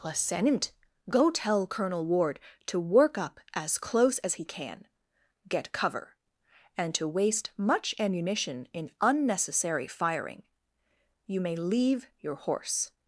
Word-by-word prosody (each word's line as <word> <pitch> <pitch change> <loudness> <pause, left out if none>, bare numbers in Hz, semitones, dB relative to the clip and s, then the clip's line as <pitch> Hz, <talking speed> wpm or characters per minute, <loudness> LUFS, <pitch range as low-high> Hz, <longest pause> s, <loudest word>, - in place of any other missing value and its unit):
"Lieutenant, 180 - +1 0.4
go 275 +6 +6
tell 210 - +1
Colonel 180 -5 -3
Ward 170 -4 +1 0.3
to 185 - -2
work 205 - +5
up - - -5
as - - 0
close 250 +2 +3
as 185 -2 -1
he 165 - -9
can - - -10 0.6
get - - -3
cover, - - -3 0.6
and 165 -3 -2
to 160 - +1
waste 210 +6 +1
much 205 0 +1
ammunition 180 -9 -2
in 165 -3 -8
unnecessary 210 - +2
firing. 165 -1 -3 0.8
You 195 -4 -3
may 175 -2 -2
leave 245 +9 +1
your - - -6
horse." - - -2
190 Hz, 130 wpm, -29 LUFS, 170-230 Hz, 0.8 s, go